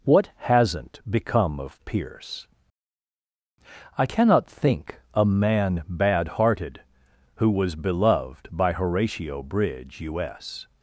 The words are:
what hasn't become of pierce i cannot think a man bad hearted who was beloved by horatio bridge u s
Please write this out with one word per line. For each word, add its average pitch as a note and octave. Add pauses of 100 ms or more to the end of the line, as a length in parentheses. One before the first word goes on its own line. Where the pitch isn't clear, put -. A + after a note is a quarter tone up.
what E3+
hasn't E2
become F#2+
of C#2
pierce - (1500)
i C3+
cannot G3+
think - (120)
a G#2+
man G2
bad F2+
hearted G2+ (560)
who A2
was F#2+
beloved F2
by F2+
horatio F2
bridge C#2
u D#2+
s - (160)